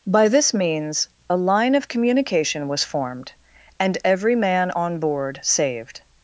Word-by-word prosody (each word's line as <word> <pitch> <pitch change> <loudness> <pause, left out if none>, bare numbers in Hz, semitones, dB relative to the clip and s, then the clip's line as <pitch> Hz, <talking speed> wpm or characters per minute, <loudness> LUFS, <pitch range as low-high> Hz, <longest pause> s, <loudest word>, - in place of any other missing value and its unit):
By 215 +2 +5
this 285 +5 +5
means 155 -7 -1 0.2
a 180 - +2
line 200 +8 +2
of 280 - 0
communication 235 - 0
was 145 0 0
formed, 130 -4 -7 0.5
and 190 -1 0
every 195 +6 +2
man 185 -5 +1
on 170 0 -3
board 140 -4 -4
saved. 120 -5 -1
180 Hz, 145 wpm, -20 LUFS, 150-215 Hz, 0.5 s, By